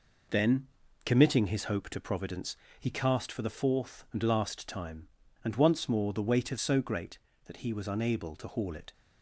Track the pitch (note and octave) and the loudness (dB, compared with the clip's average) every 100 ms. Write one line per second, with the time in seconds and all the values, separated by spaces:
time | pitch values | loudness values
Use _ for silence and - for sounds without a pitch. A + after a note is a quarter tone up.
0 | _ _ _ G#2 A2 C3 - _ - _ | _ _ _ 2 4 2 -2 _ -20 _
1 | - B2 D3 C3+ G2+ G2+ - G2+ - F#2+ | 2 6 8 6 2 -2 -2 -4 -4 -10
2 | - F#2+ F#2+ F2+ - - - - C3 - | -4 -4 -2 -6 -8 -12 -18 -8 -6 -2
3 | C3 B2+ - - A2 - C3+ C3 A#2+ - | 0 0 -2 -4 -6 0 2 2 -2 -14
4 | - A2 A2+ A2 G#2 - - G2 E2+ D#2+ | -8 0 2 2 0 -6 -10 -8 -8 -10
5 | D#2+ _ - _ A#2+ G#2 D#3 D#3+ - A2 | -16 _ -20 _ -4 4 4 4 0 0
6 | G#2 G#2 G#2 B2 A#2+ B2+ - C3+ B2 F#2+ | 0 -2 2 0 0 -6 0 0 0 -4
7 | - - _ _ - - A#2+ G#2 G2+ G#2 | -4 -16 _ _ -20 -8 -6 -4 -4 -2
8 | A#2 A2 E2+ D#2 - - F#2+ D#2 - _ | 0 -2 -4 -8 -6 -4 -4 -6 -12 _
9 | _ _ | _ _